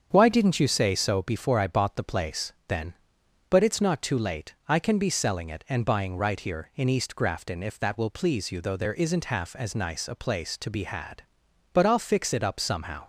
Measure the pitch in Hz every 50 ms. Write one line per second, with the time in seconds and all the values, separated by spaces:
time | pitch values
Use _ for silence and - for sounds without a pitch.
0 | _ _ - 185 220 240 214 240 202 196 160 - 156 123 - - 120 101 92 -
1 | - - 104 95 92 - 113 - - 139 127 107 98 92 - 110 101 101 _ -
2 | - - - 98 82 76 - - - - _ _ _ - 101 80 78 85 - _
3 | _ _ _ _ _ _ _ _ _ _ - 185 202 220 - - 202 196 156 -
4 | - - 143 120 110 98 82 76 - - - _ _ - 151 165 - - 214 202
5 | 202 180 - - - 117 98 87 85 80 78 80 - - 135 120 113 123 113 101
6 | 98 92 92 90 101 104 101 - - 98 85 80 82 _ _ - 131 127 131 123
7 | - - - - 123 92 82 - - - 90 85 95 107 - - 110 104 104 -
8 | 113 110 _ - - 175 143 104 92 - 95 90 82 101 95 92 104 104 110 -
9 | 170 156 175 175 - - 131 95 87 - - - 127 101 - 113 95 85 80 -
10 | - - - _ - 127 110 87 78 - - - - 113 104 107 87 - - 85
11 | - - - - - _ _ _ _ _ _ _ _ _ _ 180 180 208 233 226
12 | - - 214 196 - - - 117 104 98 - - - - 107 85 76 - 76 71
13 | -